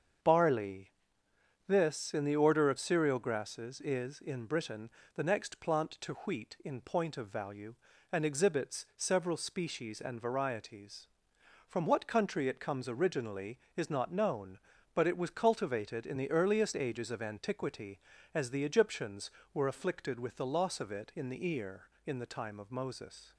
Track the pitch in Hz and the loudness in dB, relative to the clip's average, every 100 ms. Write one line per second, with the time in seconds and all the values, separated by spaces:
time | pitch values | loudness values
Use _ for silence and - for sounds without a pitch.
0 | _ _ - 165 170 120 101 95 95 _ | _ _ 6 8 8 4 -2 -10 -16 _
1 | _ _ _ _ _ _ - 196 160 - | _ _ _ _ _ _ 2 4 4 0
2 | - 160 147 147 151 156 147 131 - 175 | -4 0 2 6 6 8 4 4 2 4
3 | 151 127 127 110 104 - 117 135 147 127 | 4 2 0 -2 -4 -8 -10 -8 -2 -2
4 | 123 147 165 131 113 156 - 110 110 - | -2 -8 -8 -6 -2 -2 -2 -10 -10 -16
5 | - - 151 202 - - - 156 156 - | -12 -4 0 0 -2 -8 0 0 0 -6
6 | - 147 - 139 110 - 156 127 - 175 | -10 -8 -4 -6 -6 -12 -10 -10 -2 -2
7 | 165 135 107 110 101 104 104 120 _ - | -2 -6 -6 -6 -6 -10 -12 -14 _ -20
8 | _ 170 156 139 196 147 - - - - | _ 0 0 4 2 2 -2 -8 -12 -8
9 | - 185 175 160 - - 170 - 113 107 | 2 2 2 -2 -4 -4 -4 -6 -8 -8
10 | 135 120 120 131 139 113 - 107 101 - | -8 -4 -2 0 0 -2 -8 -16 -16 -18
11 | - _ _ _ - - _ 185 165 311 | -20 _ _ _ -20 -20 _ -2 2 2
12 | - 233 208 160 131 - - 135 123 117 | 4 2 2 0 0 -2 -4 -4 -4 0
13 | 180 147 113 98 98 123 _ - 160 147 | 0 0 -4 -6 -6 -10 _ -6 -2 0
14 | 120 180 208 120 95 95 _ _ _ - | 0 0 0 0 -8 -16 _ _ _ 2
15 | 165 175 175 - 226 220 165 120 104 117 | 2 2 -4 4 4 4 0 -2 -2 -6
16 | - 131 135 160 185 214 208 - 127 113 | -4 -4 2 2 4 4 2 0 -2 -2
17 | 113 110 110 104 - - 160 - 104 98 | -6 -4 -6 -4 -6 -4 -4 -6 -12 -12
18 | _ - - 165 123 135 147 226 214 - | _ -20 -4 -4 -2 0 4 4 4 0
19 | 113 101 - - - 156 139 - 185 - | -8 -8 -14 -16 -8 0 0 0 -4 -4
20 | - 120 120 - 131 156 185 - 107 101 | -6 -4 -6 -4 -2 0 0 -2 -6 -6
21 | 110 - 131 127 180 147 98 95 - _ | -8 -8 -6 -4 -2 -2 -4 -10 -18 _
22 | - 131 117 - 110 104 104 123 131 123 | -8 -6 -6 -6 -8 -8 -8 -6 -6 -8
23 | - - - | -14 -16 -20